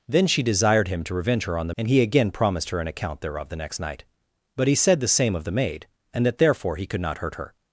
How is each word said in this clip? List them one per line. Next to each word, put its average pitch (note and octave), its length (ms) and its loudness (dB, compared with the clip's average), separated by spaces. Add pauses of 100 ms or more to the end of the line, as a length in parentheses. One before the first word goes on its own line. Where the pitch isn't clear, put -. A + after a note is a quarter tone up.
Then E3 180 4
she D3+ 160 0
desired G#2+ 460 4
him F2 160 -4
to F2 100 -6
revenge G2+ 320 0
her E2+ 140 -2
on E2 80 -4
the; E2+ 100 -6
and A2+ 100 -4
he C3 140 6
again A2+ 300 2
promised F#2+ 380 0
her F2+ 100 -2
an D#2+ 80 -2
account D#2 360 -8
thereof D2 260 -6
the E2 80 -8
next D#2 240 -8
night: D2+ 240 -8 (520)
but C3 120 0
he C#3 80 4
said F3+ 240 2
the A#2+ 80 -2
same A2+ 260 2
of D#2 120 -4
the F2 60 -4
maid, F#2+ 340 -4 (260)
and A#2+ 140 0
that A#2+ 120 0
therefore B2+ 380 2
he F#2 100 -6
could F#2+ 140 -4
not D#2+ 200 -4
hurt D#2+ 160 -6
her. C#2+ 180 -10 (180)